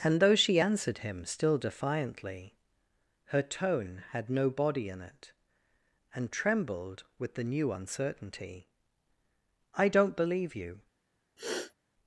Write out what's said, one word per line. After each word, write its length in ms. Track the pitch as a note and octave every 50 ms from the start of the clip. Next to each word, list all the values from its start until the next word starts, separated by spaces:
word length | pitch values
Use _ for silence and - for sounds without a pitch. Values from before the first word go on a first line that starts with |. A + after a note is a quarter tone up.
| -
And 160 | D#3+ D#3+ E3
though 160 | F#3+ G3+ G#3+
she 240 | G3+ - - F#3+
answered 420 | E3 E3 G3+ G#3+ G3 - B2 - -
him 260 | - A2 G2 F2+ E2+
still 340 | - - - - D#3 D#3 C3
defiantly, 960 | - A2 - - - C#3 D3 D#3 C#3 A#2 A2+ - - G2 F#2+ F#2 F#2 G2 _ _ _ _ _ _ _ _ _ _ _ _ _ _ _
her 160 | - - C#3+
tone 640 | C#3 C#3+ - - F#3 F#3+ F3 C3 G2+ F2+ F2+ F#2+ F#2 -
had 180 | - A#2+ A2 A2+
no 200 | B2+ C3+ C3+ C3+
body 400 | C3 C#3+ C#3+ D3+ C#3+ C#3 A2 G2
in 120 | F#2 F#2
it 320 | F2+ F2+ - _ - - _ _ _ _ _ _ _ _ _ _ _ _ _ _ _ _ -
and 160 | B2+ B2 A2+
trembled 760 | - - - G#3 A3+ A3 F3+ A#2+ G2 F2 F2+ F#2+ F#2+ - - _ _ _
with 160 | B2 A#2+ _
the 100 | - A#2
new 280 | A#2+ C3 D3+ D#3 B2+
uncertainty. 960 | F#2 G2 F#2+ G2 - - C3+ C#3+ - - - G2 - - G2 F#2 F#2 F2+ - _ _ _ _ _ _ _ _ _ _ _ _ _ _ _ _ _ _ _ _ _ -
"I 160 | - G3 G3+
don't 260 | G3 G3 G3+ F#3+ F3
believe 400 | - E3+ E3+ F3+ F#3 F#3 D#3+ -
you." 260 | G#2+ F2 E2+ F#2 G#2 _ _ _ _ _ _ _ _ _ _ _ - - - - - - - _ _ _ _ _ _ _